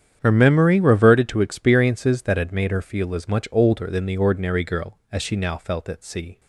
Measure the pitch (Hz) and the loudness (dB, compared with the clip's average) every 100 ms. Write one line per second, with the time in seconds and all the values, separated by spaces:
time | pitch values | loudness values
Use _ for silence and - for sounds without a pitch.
0 | _ _ 117 110 127 151 165 190 175 107 | _ _ 0 4 4 4 4 4 4 6
1 | 113 120 123 110 98 - 123 123 123 120 | 6 6 2 -2 -2 0 2 4 2 0
2 | 131 123 - 92 87 98 98 95 - 101 | -2 -4 -2 -4 -2 -4 -4 -4 -6 -6
3 | 90 87 - 104 - 113 117 110 85 92 | -6 -6 -4 -4 -2 2 2 0 -4 -4
4 | 95 95 98 95 90 90 87 87 85 _ | -4 0 0 0 -2 -4 -4 -6 -8 _
5 | _ 101 - 104 90 82 - 87 - 90 | _ -8 -6 -6 -6 -8 -8 -8 -8 -14
6 | - 92 85 85 | -12 -12 -12 -18